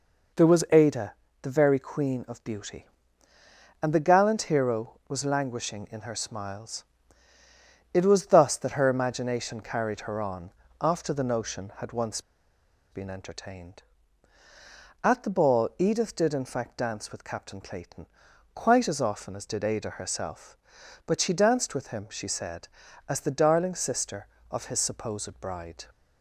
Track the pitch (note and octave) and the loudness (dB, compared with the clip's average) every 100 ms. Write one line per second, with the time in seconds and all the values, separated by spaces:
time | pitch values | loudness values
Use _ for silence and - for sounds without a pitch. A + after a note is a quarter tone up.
0 | _ _ _ - E3 E3+ - D#3+ D3+ B2+ | _ _ _ 4 8 8 8 8 6 2
1 | G2+ - _ _ C#3 C3+ C#3+ C3+ - - | -8 -12 _ _ -4 4 6 4 0 -4
2 | C#3 B2+ A2 A#2 - G#2 - - _ _ | -2 -2 -6 -10 -8 -10 -10 -16 _ _
3 | _ _ _ _ _ _ - _ D#3 D#3+ | _ _ _ _ _ _ -20 _ 0 2
4 | D3+ F3+ G#3 A3 - D3 B2+ A2+ A#2 _ | 6 6 6 2 0 2 2 0 -4 _
5 | _ C3+ C#3 C#3 C3+ A#2 - G#2+ G2+ A2 | _ -6 -2 -2 -2 -6 -8 -10 -12 -12
6 | A2 G#2+ - A2+ G2+ G2 A2+ - _ _ | -10 -8 -8 -8 -10 -10 -12 -14 _ _
7 | _ _ _ _ _ _ _ _ _ F3 | _ _ _ _ _ _ _ _ _ 2
8 | F#3+ G3 - F3+ C3 - C3+ D3 C3+ B2+ | 4 4 8 8 8 2 -4 2 2 2
9 | B2+ A#2 B2 B2 - A#2 - A#2+ A2 G#2 | -2 -4 -4 -4 -6 -12 -6 -4 -4 -6
10 | - G#2+ G2+ F#2 F2 _ _ _ D#3 E3+ | -6 -6 -6 -8 -12 _ _ _ -2 -2
11 | - C#3+ B2+ A#2 G#2+ - G2 - A#2 A#2 | -4 -2 0 -2 -4 -10 -12 -10 -8 -4
12 | A2+ - _ _ _ _ _ _ _ F#2+ | -4 -6 _ _ _ _ _ _ _ -12
13 | G2 F#2+ F2+ E2+ - F#2 F2 F#2 _ _ | -10 -10 -12 -14 -14 -14 -16 -20 _ _
14 | _ _ _ _ _ - - - - _ | _ _ _ _ _ -20 -20 -20 -20 _
15 | G3+ A#3+ - F#3+ D3 A#2+ A2+ - F#3+ A3+ | 0 0 0 2 4 4 2 0 0 2
16 | A3 - D#3+ C#3+ C3 B2+ A#2 - A#2+ G#2+ | -2 0 0 0 -4 -6 -8 -6 -6 -6
17 | - - - A2 - G2 - F#2 - - | -12 -14 -10 -10 -10 -16 -12 -12 -12 -18
18 | E2 _ _ _ _ - - B3 A#3 C#3+ | -20 _ _ _ _ -4 4 4 4 -2
19 | A#2 G#2 - G2+ - G#2+ G#2 G#2+ F#2+ - | -2 -2 -10 -14 -8 -4 -2 -2 -4 -10
20 | F#2+ - F2 - - _ _ - - - | -8 -6 -6 -8 -20 _ _ -20 -20 -20
21 | - E3 - F3 G#3 B3 - C#3 - A2 | -4 -2 0 4 4 4 -2 -8 -8 -10
22 | G#2 - G2 - F#2 E2+ - _ - - | -10 -10 -8 -6 -8 -10 -16 _ -20 -20
23 | - C#3+ - C3+ D#3 E3 F#3 F3+ - - | -8 -4 -4 2 4 4 0 -4 -4 -4
24 | - G2+ - _ - A#2+ - B2 - G#2+ | -6 -10 -14 _ -10 -10 -6 -4 -4 -4
25 | A#2 G#2 - - F#2+ F2+ E2+ - - _ | -8 -6 -8 -10 -10 -8 -10 -16 -20 _
26 | _ _ | _ _